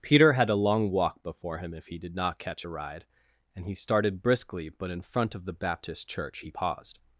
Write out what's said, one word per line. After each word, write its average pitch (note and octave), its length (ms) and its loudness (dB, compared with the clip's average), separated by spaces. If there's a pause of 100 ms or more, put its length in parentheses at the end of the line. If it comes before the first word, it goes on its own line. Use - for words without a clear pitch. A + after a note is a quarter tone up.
Peter D3 320 8
had B2 160 2
a G#2+ 60 4
long G#2 360 2
walk F2+ 320 0
before E2 360 -8
him E2+ 140 -8
if D#2+ 140 -14
he F2 100 -10
did E2+ 180 -12
not F2+ 240 -4
catch - 260 -10
a - 40 -12
ride, D2+ 380 -10 (500)
and F2+ 100 -10
he G2 100 -6
started G#2 460 0
briskly, F#2+ 480 0
but F#2 220 -8
in F2 100 -6
front A2+ 340 -2
of F2+ 100 -12
the F#2 80 -6
Baptist E2+ 540 -6
Church - 320 -8
he D#2 140 -12
paused. - 500 -6 (200)